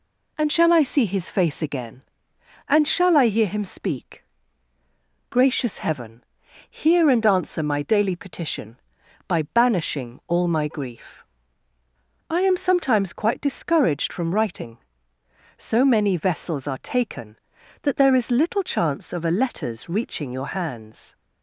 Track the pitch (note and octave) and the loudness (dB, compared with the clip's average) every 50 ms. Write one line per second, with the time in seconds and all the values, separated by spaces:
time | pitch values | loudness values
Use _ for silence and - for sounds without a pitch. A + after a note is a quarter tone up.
0 | _ _ _ _ _ _ _ - D4+ D4 - - E4+ E4 E4+ E4 C#4+ - - C#4+ | _ _ _ _ _ _ _ -2 -2 0 2 2 4 4 6 4 2 2 2 0
1 | A#3+ F3 F#3+ F#3+ E3+ - - G#3 F3+ D#3+ - - D#3+ - - C3 A#2+ A2+ A2 C3 | 0 2 0 -2 -4 -2 0 0 0 0 0 -4 -6 -4 -4 -6 -6 -8 -12 -16
2 | _ _ _ _ _ _ _ _ _ _ - - _ - C#4+ D#4 D4+ - - - | _ _ _ _ _ _ _ _ _ _ -20 -20 _ 0 2 2 2 0 0 2
3 | F4+ F4+ E4+ D4 B3+ A3+ F#3+ A3+ A3 F3+ F#3+ G#3+ G3+ - - - - G3+ D3 A#2+ | 2 4 4 4 4 2 2 0 0 0 -2 -4 -6 -6 -10 -6 -4 -4 -4 -4
4 | _ _ - - _ _ _ _ _ _ _ _ _ _ _ _ _ _ _ _ | _ _ -20 -20 _ _ _ _ _ _ _ _ _ _ _ _ _ _ _ _
5 | _ _ _ _ _ _ - B3 B3+ C4+ - - - A3+ - - - - - - | _ _ _ _ _ _ 2 4 4 4 2 0 -2 -4 -4 -2 -2 -4 -4 -4
6 | A#2+ A2 A2+ B2 _ _ _ _ _ _ - - - _ _ - - D#4 E4+ F4 | -6 -14 -14 -20 _ _ _ _ _ _ -20 -20 -20 _ _ 0 2 2 4 4
7 | E4 D4+ B3+ A#3 G#3 A3 F#3+ F#3 - - - F3+ D3+ D3 D3 D3 D3 - A3 G#3 | 4 4 4 4 4 4 4 2 0 -2 -4 -2 -2 0 -2 -2 0 2 2 2
8 | G#3 G3 F3+ - - F3+ - - E3 - - - A2 A2 A#2+ _ _ _ _ _ | 2 0 -2 -4 -8 -12 -8 -8 -6 -6 -6 -8 -8 -12 -14 _ _ _ _ _
9 | _ _ _ _ _ _ F#3 E3 D3+ _ _ - A#3+ B3+ A3+ E3+ - - - C#3+ | _ _ _ _ _ _ -2 -2 -2 _ _ 2 4 4 2 0 -2 -4 -6 -6
10 | B2 A#2 A#2+ - _ - E3+ F3 F3+ F3 E3 D#3 D3+ D3+ D3+ D3+ C3+ B2 A#2 - | -6 -8 -12 -18 _ -2 0 0 2 2 0 0 0 -2 -4 -4 -6 -6 -8 -14
11 | - - - - - _ _ _ _ _ _ _ _ _ _ _ _ _ _ _ | -20 -20 -20 -20 -20 _ _ _ _ _ _ _ _ _ _ _ _ _ _ _
12 | _ _ _ _ _ _ D#4+ F4 F#4+ F#4+ F#4 F4+ - - F#4 F4 - C#4 A#3+ G#3 | _ _ _ _ _ _ -2 2 2 2 2 2 2 2 2 2 4 2 2 2
13 | G3 F3+ - - - A3 - - - C#4+ - - - - E4 D#4+ C4 F3 C#3+ D3 | 2 -2 -4 -2 -2 -2 -2 0 -2 -4 -4 -4 -2 0 2 4 4 2 2 0
14 | - - - - E3+ E3 F3 G#3+ A3 G3+ - - B2 A#2 A2+ _ _ _ _ _ | -4 -6 -4 -4 -2 0 0 0 0 -2 -4 -8 -10 -10 -12 _ _ _ _ _
15 | _ _ _ _ _ _ _ _ _ _ _ _ - - A3+ A#3 C4+ C#4 B3 G#3+ | _ _ _ _ _ _ _ _ _ _ _ _ -6 -2 2 2 4 4 4 4
16 | G#3 G3+ F#3 E3 - F#3+ D#3+ - - - D#3+ C#3 - D3 C3+ B2+ - - - B3 | 2 2 0 0 0 -2 -2 -2 -4 -6 -6 -4 -4 -6 -6 -6 -8 -2 -2 -2
17 | A#3+ _ - - A2+ G#2+ A2 _ _ _ _ _ _ - - _ _ G3 - - | -2 _ -6 -12 -12 -12 -18 _ _ _ _ _ _ -20 -20 _ _ -4 2 2
18 | C4+ C4+ C4 C4 A#3 - A#3+ A#3+ D#4+ - - G4+ F#4 - - A3 F3 D#3 C#3 - | 4 4 4 2 2 2 2 2 2 0 0 -4 -4 -2 -2 0 0 0 0 -4
19 | - - - E3+ D#3 E3 E3+ G3+ B3+ B3+ - - D3+ B2 A2+ A2+ - - E3 C#3+ | -6 -8 -6 -4 -2 -2 0 0 -2 -2 -4 -6 -6 -6 -6 -8 -8 -4 -4 -4
20 | D3 _ - - D3 B2+ B2 C3 C3 B2+ - F#3+ F3 D3+ B2+ A2+ A2 G#2+ G#2 - | -4 _ -6 -8 -6 -6 -6 -6 -6 -6 -4 -4 -4 -4 -6 -8 -12 -16 -18 -20
21 | - - - _ _ _ _ _ | -20 -20 -20 _ _ _ _ _